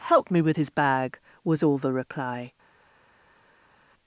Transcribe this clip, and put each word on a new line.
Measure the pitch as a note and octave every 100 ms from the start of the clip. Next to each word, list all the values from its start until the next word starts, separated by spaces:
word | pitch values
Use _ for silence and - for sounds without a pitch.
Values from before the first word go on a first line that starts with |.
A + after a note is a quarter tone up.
"Help | - E4 -
me | F3
with | D#3+
his | D#3 C#3+
bag," | - C#3+ C3 B2+ - _ _
was | F3 D#3
all | D#3 C#3
the | C3+
reply. | C3 B2+ - B2+ B2 A#2+ _ _ _ _ _ _ _ _ _ _ _ _ _ _ _